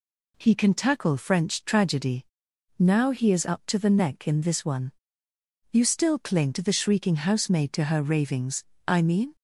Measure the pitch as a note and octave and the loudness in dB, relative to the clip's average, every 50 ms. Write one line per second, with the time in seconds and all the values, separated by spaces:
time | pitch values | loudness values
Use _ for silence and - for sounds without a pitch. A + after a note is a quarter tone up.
0 | _ _ _ _ _ _ _ _ - A3+ G3+ - G#3+ G3+ F#3 - - B3+ C#4+ - | _ _ _ _ _ _ _ _ 2 2 2 4 2 2 2 2 0 0 0 0
1 | - F3 C#3+ B2+ - - F#3+ F3 D#3 F#3+ - - _ - - G#3+ G3+ D#3+ - C3+ | 0 -2 -2 -2 0 0 0 0 0 -2 -6 -8 _ -2 0 0 0 0 -2 -4
2 | - C3+ B2 C3 - _ _ _ _ _ _ _ _ _ _ - F3+ F3+ G3 A3 | -2 -4 -4 -4 -10 _ _ _ _ _ _ _ _ _ _ 2 2 4 4 4
3 | B3+ C4+ C4 - A#3 G#3+ F#3 E3+ - F3+ F3 - _ - - G3 G3+ G#3 G3+ G3 | 2 0 -2 0 2 2 2 2 0 -4 -6 -6 _ -6 -4 0 2 2 2 4
4 | F#3+ C#3 C3+ _ - E3 D3+ D3+ D3+ F3 E3 - - D#3+ C3+ C3 C3 C3+ _ _ | 2 0 -4 _ -4 -2 -2 0 0 -2 -4 -4 -4 -4 -4 -4 -6 -8 _ _
5 | _ _ _ _ _ _ _ _ _ _ _ _ _ _ - A3+ A#3+ - - - | _ _ _ _ _ _ _ _ _ _ _ _ _ _ 0 0 0 0 0 0
6 | E4 E4 D#4 C#4 _ - G3 E3 D3 C3+ B2+ - F3 G#3 F#3+ - - G#3 G#3 F#3+ | 0 0 0 -2 _ -2 0 0 0 0 -2 -2 -2 -2 -2 -2 0 0 0 0
7 | - F#3+ E3 D3 D3 F#3 G#3+ G#3+ - - F#3 D#3+ D3 C#3 - - D3+ C#3+ D#3+ D3+ | 2 0 -2 0 0 0 0 -2 0 0 0 0 0 -2 -2 -4 -2 0 0 -2
8 | C#3+ C#3+ D#3+ D#3 C#3+ C3+ C#3 B2+ B2+ C3 C3 - - _ - _ _ - F3+ F3 | 0 0 0 -2 0 -2 -2 -4 -4 -6 -6 -10 -12 _ -20 _ _ -2 0 2
9 | E3 E3 E3+ F#3+ A#3 D4 D4+ _ | 2 2 2 0 -2 -4 -8 _